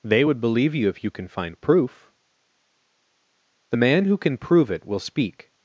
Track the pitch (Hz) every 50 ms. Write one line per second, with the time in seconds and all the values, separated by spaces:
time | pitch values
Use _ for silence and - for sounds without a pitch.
0 | - 107 107 117 143 151 143 120 113 117 113 120 131 156 151 151 110 98 92 -
1 | - 104 - - 95 90 - - 90 82 82 _ - - 160 185 123 127 - _
2 | _ _ _ _ _ _ _ _ _ _ _ _ _ _ _ _ _ _ _ _
3 | _ _ _ _ _ _ _ _ _ _ _ _ _ _ - 120 120 127 143 180
4 | 196 196 202 185 - 165 135 120 - - 175 170 147 101 90 80 - - 104 95
5 | - - _ 151 123 92 _ - - _ _ _